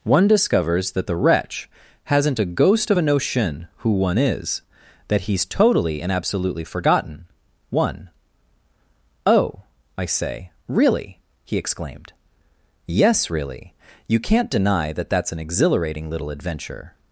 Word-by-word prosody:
"One 195 - +5
discovers 95 - +3
that 95 - -2
the 85 - -2
wretch 85 - +1 0.4
hasn't 145 -3 +2
a 105 - +2
ghost 195 - +3
of 205 - +4
a 180 - +2
notion 120 - 0
who 115 - -1
one 95 -1 0
is 130 -2 0 0.5
that 105 -1 +1
he's 100 -4 0
totally 140 - +2
and 90 - -4
absolutely 90 -2 -2
forgotten 80 +1 -1 0.4
one!" 85 +3 -2 1.2
"Oh, - - +3 0.3
I - - -3
say! 65 +10 -3 0.2
Really?" - - +1 0.2
he - - -4
exclaimed. - - -6 0.7
"Yes, 210 - +4
really. 70 -6 -7 0.3
You 115 0 +2
can't 225 - +1
deny 95 -6 +1
that - - -6
that's - - 0
an 80 - -7
exhilarating 80 -1 0
little 75 -2 -5
adventure." 75 +2 -9
90 Hz, 135 wpm, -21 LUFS, 80-130 Hz, 1.2 s, One